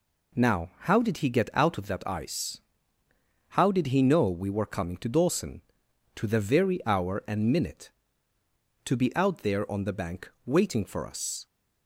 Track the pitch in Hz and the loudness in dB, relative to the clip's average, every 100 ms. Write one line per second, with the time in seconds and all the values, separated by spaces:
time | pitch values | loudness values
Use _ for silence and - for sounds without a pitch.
0 | _ _ _ - 120 92 85 _ - 214 | _ _ _ 2 2 2 -4 _ 2 2
1 | 226 156 139 120 104 - 160 - 98 92 | 2 0 0 0 0 2 0 0 -6 -6
2 | - 87 67 - - - _ _ _ _ | -4 -6 -8 -8 -8 -10 _ _ _ _
3 | _ _ _ _ _ - 190 190 139 135 | _ _ _ _ _ 2 4 2 2 4
4 | 131 165 110 87 98 101 101 - 87 90 | 6 4 2 0 -2 -2 -4 -4 -6 -4
5 | - 143 175 - 73 85 _ _ _ _ | -2 2 2 -2 -8 -12 _ _ _ _
6 | _ - 107 113 101 147 190 180 113 98 | _ -8 -2 0 2 2 4 0 0 0
7 | 90 98 - 107 110 160 101 - - _ | 0 -6 -4 0 2 2 0 -6 -20 _
8 | _ _ _ _ _ _ _ _ - 123 | _ _ _ _ _ _ _ _ -4 0
9 | 123 - 196 - 104 98 104 101 98 98 | 2 2 0 0 -2 -2 -2 -4 -4 -4
10 | 85 90 - _ - 151 208 120 92 - | -8 -8 -12 _ 0 0 2 -2 -4 -6
11 | 55 - - - - _ _ _ | -8 -8 -10 -10 -14 _ _ _